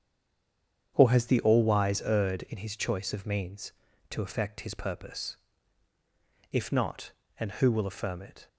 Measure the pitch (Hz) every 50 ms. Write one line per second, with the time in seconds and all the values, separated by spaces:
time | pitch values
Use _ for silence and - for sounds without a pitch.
0 | _ _ _ _ _ _ _ _ _ _ _ _ _ _ _ _ _ _ _ -
1 | 135 113 127 123 - - 127 117 - 110 113 120 110 110 107 104 101 98 101 -
2 | - - 110 104 98 95 95 90 - - - 95 101 107 - - - - 107 92
3 | 95 - - 101 95 104 101 101 92 90 98 104 - - _ _ _ _ _ _
4 | _ _ - - 104 - - - 104 101 - - - 110 - - - 98 90 -
5 | - 87 - - - - - _ _ _ _ _ _ _ _ _ _ _ _ _
6 | _ _ _ _ _ _ _ _ _ _ - 123 - - 139 131 110 - - -
7 | - - _ _ _ _ _ - 113 101 - - 135 127 113 110 101 98 - -
8 | - 98 90 87 95 - - - - _ _